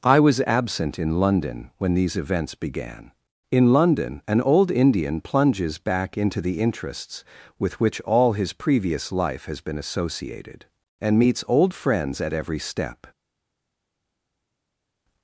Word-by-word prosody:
I 135 +3 +7
was 145 -3 +5
absent 115 - -1
in 80 -1 -1
London 95 -11 0
when 95 -2 0
these 90 -1 0
events - - -3
began. - - -9 0.4
In 125 -1 +6
London 155 +3 +3
an 110 +2 +3
old 170 +9 +4
Indian 95 - +2
plunges 100 - +1
back 95 +2 -3
into 105 -2 -1
the 90 +3 -3
interests 115 0 -4 0.4
with - - -3
which 110 -1 0
all 120 +1 +3
his 100 -4 -3
previous 100 - -1
life 90 -8 -3
has - - -9
been 75 - -7
associated, 80 +3 -7 0.3
and 105 +1 +2
meets 125 +1 +3
old 180 +10 +3
friends 85 - -2
at - - -4
every 80 - -4
step. - - -7
105 Hz, 140 wpm, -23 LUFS, 85-130 Hz, 0.4 s, I